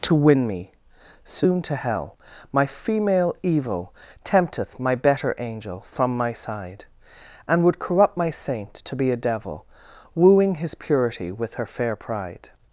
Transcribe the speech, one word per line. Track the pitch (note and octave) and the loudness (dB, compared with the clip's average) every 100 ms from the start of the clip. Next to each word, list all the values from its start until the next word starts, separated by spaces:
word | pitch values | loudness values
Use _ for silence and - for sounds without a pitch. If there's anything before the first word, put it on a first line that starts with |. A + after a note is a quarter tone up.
To | - | 2
win | D#3+ D3 C#3 A#2+ | 4 6 4 2
me | F#2 F2+ _ _ - - - | -4 -10 _ _ -20 -20 -20
soon | - - F#3 F3+ | -8 0 2 0
to | D#3 | -2
hell, | C#3+ B2 G#2 C#2+ - - - - | -4 -2 -4 -6 -16 -20 -20 -2
my | C#3 | 0
female | C#3 - - A3 G#3 F#3 F3 - | 0 -2 -2 0 2 2 0 -2
evil | F#3 D#3 C3 F#2 E2+ - - - | 0 0 0 -4 -6 -16 -20 -12
Tempteth | - G3 F3 - A#2 - | 2 2 2 -4 -6 -4
my | B2+ | -2
better | B2+ C#3+ C3+ C3 - | 2 2 2 -2 -4
angel | A#2+ A2 G#2 F2+ | -6 -8 -10 -12
from | - - B2+ B2 | -12 -2 0 0
my | A#2+ | -4
side, | A2+ - G#2+ F#2 G2 - _ - - - - - | -4 -8 -8 -10 -14 -20 _ -20 -20 -20 -18 0
And | E3+ | 4
would | F3 E3 | 4 2
corrupt | - F3+ G3+ - | -2 2 2 2
my | E3+ | -4
saint | - - A#2 G2+ - | -2 -4 -6 -8 -10
to | - C3 | -8 -2
be | C3 | 0
a | A#2+ | 0
devil, | A#2+ A2 G2 D2+ - - - - - D#3+ | -2 -2 -6 -12 -14 -20 -20 -20 -10 4
Wooing | F3+ G3 G3 D#3+ | 6 6 4 0
his | D#3+ | -4
purity | - - C#3+ A#2+ - F2 | -6 0 2 2 -2 -8
with | G#2+ A2+ - | -6 -6 -6
her | A2+ | -8
fair | - A#2+ G#2+ | -4 -4 -4
pride. | - A2 F2+ - - _ _ | -6 -8 -8 -12 -20 _ _